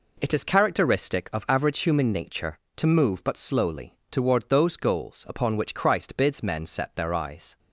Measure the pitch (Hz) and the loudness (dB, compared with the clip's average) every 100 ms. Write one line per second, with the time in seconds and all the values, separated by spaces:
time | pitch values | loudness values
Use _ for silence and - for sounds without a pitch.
0 | _ - 139 147 - 196 202 170 156 101 | _ -6 -2 0 2 2 2 2 2 2
1 | - 92 - 110 - 135 147 143 170 147 | 0 -4 -4 -6 0 2 2 0 2 2
2 | 123 92 82 - 82 - _ - 160 165 | 2 0 -4 -6 -8 -8 _ -2 2 4
3 | 127 92 - - - 131 92 76 60 _ | 2 0 -4 -2 0 0 0 -2 -12 _
4 | _ - 127 127 - 135 170 - 120 87 | _ -2 2 2 2 2 2 0 0 0
5 | 55 - - - 117 107 - - 156 98 | -4 -12 -12 -2 0 0 -2 0 0 0
6 | - - 143 - 104 80 80 - 73 - | -2 0 0 0 -2 -2 -4 -4 -6 -4
7 | 82 85 73 76 - - _ | -2 -2 -4 -8 -12 -12 _